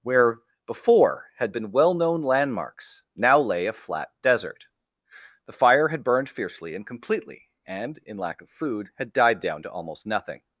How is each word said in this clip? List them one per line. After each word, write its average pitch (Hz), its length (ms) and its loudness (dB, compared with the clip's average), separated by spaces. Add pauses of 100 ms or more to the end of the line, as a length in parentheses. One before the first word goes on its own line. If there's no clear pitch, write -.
Where 120 360 4 (260)
before 165 600 4 (100)
had 110 140 -4
been 110 200 -8
well 151 220 4
known 165 300 -2
landmarks 131 800 -4 (120)
now 131 240 4
lay 95 280 0
a 110 60 -4
flat - 360 -10 (140)
desert. 113 440 0 (800)
The - 120 -18
fire 139 320 4
had 151 140 -6
burned 127 260 0
fiercely 85 460 -10
and 104 120 -12
completely, 123 640 -8 (160)
and, 110 400 -10
in 107 120 -12
lack 87 240 -8
of 87 80 -20
food, 107 460 -8
had 123 180 -20
died 117 260 4
down 82 240 -6
to - 80 -12
almost 82 360 -12
nothing. 98 340 -6 (180)